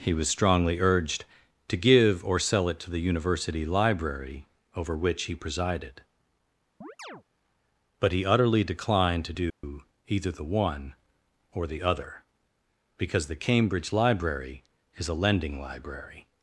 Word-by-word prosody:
He 90 - 0
was 80 -1 -1
strongly 90 -4 +3
urged 90 -5 +2 0.4
to - - -2
give 110 -4 +6
or 95 -1 +1
sell 95 -1 +2
it 85 -1 -5
to 90 - -12
the 85 -1 -4
University 85 -2 -2
Library 80 -9 -1 0.3
over 80 -2 -5
which 85 +1 -1
he - - -6
presided, 90 +2 -5 2.0
but - - +3
he 95 +1 -1
utterly 115 0 +4
declined 90 -6 0
to 85 - -9
do 75 -5 -7 0.2
either 95 -3 -2
the 75 -2 -11
one 80 -10 -2 0.6
or 85 - -4
the 80 +3 -9
other, 90 0 -3 0.7
because - - -2
the - - -8
Cambridge 105 -9 +1
Library 80 - 0 0.3
is - - -5
a 85 - -3
lending 85 -6 0
library. 70 - -13
90 Hz, 135 wpm, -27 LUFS, 80-95 Hz, 2.0 s, give